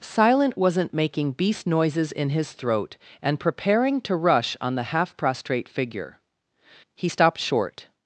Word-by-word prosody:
Silent 250 +4 +3
wasn't 185 -2 +1
making 155 -2 -1
beast 185 +6 -1
noises 160 -1 +1
in 145 -2 -3
his 155 +1 -2
throat 115 -5 -3 0.2
and 145 +1 -1
preparing 220 - +1
to 195 -5 -2
rush 165 -8 +3
on 125 +1 -2
the 125 - -2
half 165 +7 -2
prostrate 130 -2 -2
figure. 120 -5 -6 0.8
He 175 - -3
stopped 165 -1 +3
short. - - -2
160 Hz, 150 wpm, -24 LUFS, 135-185 Hz, 0.8 s, Silent